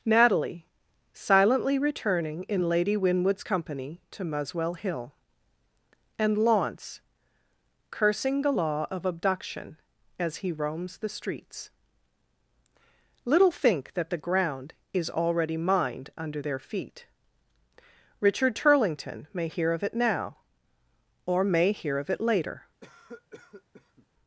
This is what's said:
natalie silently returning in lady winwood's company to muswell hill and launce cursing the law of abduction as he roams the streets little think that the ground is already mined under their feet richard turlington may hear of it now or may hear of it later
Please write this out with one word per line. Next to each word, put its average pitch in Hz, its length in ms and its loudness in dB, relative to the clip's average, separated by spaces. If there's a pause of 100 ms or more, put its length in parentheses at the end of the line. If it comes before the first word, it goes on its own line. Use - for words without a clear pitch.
natalie 196 600 4 (480)
silently 233 640 4
returning 185 680 -2
in 180 220 0
lady 175 300 2
winwood's 185 460 2
company 156 580 -4 (120)
to - 120 -8
muswell 165 520 -4
hill 143 360 -6 (1040)
and 214 200 2
launce 208 640 0 (920)
cursing 262 500 0
the 285 120 0
law 156 400 0
of 185 160 -6
abduction 180 720 -4 (420)
as 165 180 -4
he 185 140 -4
roams 156 480 -6
the 214 100 -6
streets - 640 -10 (1500)
little 339 260 6
think 185 440 0
that 165 160 -4
the 165 80 -2
ground 160 560 -2 (180)
is 170 160 0
already 165 480 0
mined 160 580 -2
under 151 260 -6
their 139 200 -4
feet - 480 -10 (1120)
richard 214 340 2
turlington 185 800 2
may 170 140 -2
hear 165 240 0
of 165 100 -2
it - 140 -4
now 185 420 -2 (880)
or 180 180 2
may 185 280 4
hear 147 260 -4
of 143 140 -4
it - 100 -2
later 220 440 -2 (1600)